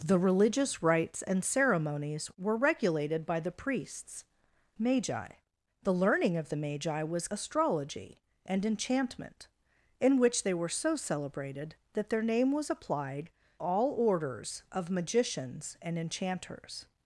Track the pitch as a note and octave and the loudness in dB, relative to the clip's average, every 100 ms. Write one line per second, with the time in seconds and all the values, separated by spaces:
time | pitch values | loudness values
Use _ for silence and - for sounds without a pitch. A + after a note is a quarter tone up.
0 | D#3 F#3 F#3 F#3 A3 A#3+ C4+ - E3 E3 | 4 4 6 6 4 4 0 2 4 4
1 | E3 - - F#3+ - C4 C4+ F3 D3+ D3 | 2 -6 -2 -2 0 2 2 2 0 -4
2 | D3 D3+ - - F#3+ A3+ C#4+ E4 G3+ D#3 | -6 -6 -8 -6 -2 2 2 2 0 0
3 | D3 D#3+ D#3+ E3 E3+ - C4+ B3+ - - | 0 -2 -2 -2 -4 -6 -4 -4 -6 -14
4 | - - - _ _ _ _ - A#3 C4 | -14 -16 -18 _ _ _ _ -4 0 2
5 | F#3 A#2 - - _ _ _ _ G3+ F3+ | 0 -6 -6 -16 _ _ _ _ 0 4
6 | F#3+ E4 C#4 E3+ D3+ D3+ D3 D3 D#3+ D3+ | 4 4 2 0 -2 -4 -2 -4 -2 -2
7 | D#3 E3+ - G#3 - D4+ D#4+ E3 C#3+ - | -2 -4 -4 -8 -4 0 2 0 -2 -10
8 | - - _ _ - F#3+ G#3+ G#3 - B3+ | -12 -18 _ _ -4 -2 0 -2 0 0
9 | B3 - - - - _ _ _ _ _ | 0 -6 -14 -16 -20 _ _ _ _ _
10 | B3+ C4+ A#3+ A#3+ G#3 F3 E3+ - D#4 D#4 | 4 6 6 4 0 0 -2 -2 0 -2
11 | - D3 C#3+ C#3+ C#3 C#3 D#3+ - _ - | -2 -2 -2 -6 -8 -8 -10 -12 _ -6
12 | G#3 A3 A3+ A3+ C4 D4 D4 D#4 - C#3+ | -2 0 2 4 4 2 -2 -4 -2 -2
13 | C3+ C#3 E3 _ _ _ D#3+ F#3 C4+ B3 | -2 -6 -10 _ _ _ 0 2 2 4
14 | A3+ F3+ D3 A2+ - - _ F#3 E3+ F#3 | 4 4 0 -6 -10 -12 _ -6 -2 -2
15 | E3+ - - - C3 C#3 - - E3+ E3 | 2 0 0 -4 -8 -10 -12 -10 -6 -4
16 | E3 - F#3 F#3 - - - - - _ | -4 -4 -4 -4 -8 -14 -14 -16 -16 _